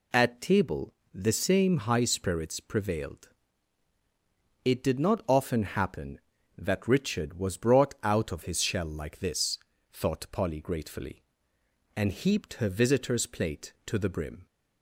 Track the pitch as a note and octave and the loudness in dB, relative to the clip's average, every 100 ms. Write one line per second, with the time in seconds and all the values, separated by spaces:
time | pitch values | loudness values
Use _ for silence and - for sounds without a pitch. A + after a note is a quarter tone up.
0 | _ A#2 A#2+ - - A2 - D2 - _ | _ 4 4 0 2 4 4 -2 -6 _
1 | _ G#2 G#2 G#2 - F#3+ F#3+ E3 G#2 A#2+ | _ -2 0 0 2 4 4 2 2 2
2 | B2 - - E2+ D#2+ - _ A2+ G2 D#2+ | 2 0 -2 -2 -4 -10 _ -4 -2 -4
3 | C#2 - - _ _ _ _ _ _ _ | -6 -12 -20 _ _ _ _ _ _ _
4 | _ _ _ _ _ _ B2+ B2+ C3+ C3 | _ _ _ _ _ _ 0 2 2 2
5 | E3+ A3 - C3+ - A#2+ G2+ - F#2+ - | 2 2 4 2 4 -2 0 -2 -2 -4
6 | C#2 C#2 _ _ _ - F2+ F#2+ - - | -12 -14 _ _ _ -8 -2 -2 2 2
7 | - - D2+ F2 F#2+ - A2+ B2+ C#3 - | 2 -6 -6 -4 -6 -2 4 6 4 0
8 | G#2+ G#2+ A2+ E2 - E2 - F#2+ D#2+ D2+ | 0 0 0 -8 -6 -4 -2 -2 -4 -6
9 | D2 - F#2 - - - _ _ _ - | -10 -4 -4 -2 -4 -4 _ _ _ -4
10 | F2+ D#2+ - - F#2 D#2 - E2 - - | -4 -4 -8 -4 -4 -4 -6 -6 -6 -10
11 | B1+ - _ _ _ _ _ _ _ - | -10 -12 _ _ _ _ _ _ _ -2
12 | G#2 F2 F#3 G#3 - - G#2 F#2 B2 C3+ | -2 0 0 0 -4 -4 -4 2 2 2
13 | - A#2+ - - F2+ D2 - _ - A2 | 0 -2 -4 -4 -4 -4 -14 _ -4 -2
14 | F#2+ F2 C2+ A#1 - _ _ _ | -2 -4 -8 -10 -20 _ _ _